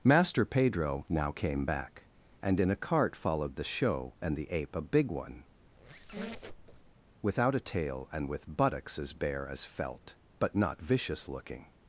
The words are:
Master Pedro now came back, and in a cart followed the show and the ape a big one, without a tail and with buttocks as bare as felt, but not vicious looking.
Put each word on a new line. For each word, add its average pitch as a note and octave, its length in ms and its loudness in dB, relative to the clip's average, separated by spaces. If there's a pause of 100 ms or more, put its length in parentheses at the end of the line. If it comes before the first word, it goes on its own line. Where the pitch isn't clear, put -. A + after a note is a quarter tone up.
Master C#3+ 420 8
Pedro E2 640 2
now D2+ 220 2
came C#2 360 -2
back, C#2 400 -4 (360)
and F#2+ 200 2
in F#2 100 4
a G2+ 60 2
cart C#3+ 400 0
followed D2+ 420 -2
the D2+ 80 -4
show C2+ 560 -2
and D#2 160 0
the D2+ 140 -6
ape D#2+ 240 -4
a E2 80 -2
big C#3 280 2
one, C2 340 -8 (1800)
without B2 320 0
a B2+ 60 0
tail C#2 520 -4
and D2+ 180 -4
with C#2+ 180 -6
buttocks D#2 500 -2
as D2 160 -6
bare C#2 340 -4
as C2+ 160 -10
felt, - 520 -8 (240)
but - 160 0
not G2 260 0
vicious E2 480 -2
looking. B1+ 380 -10 (220)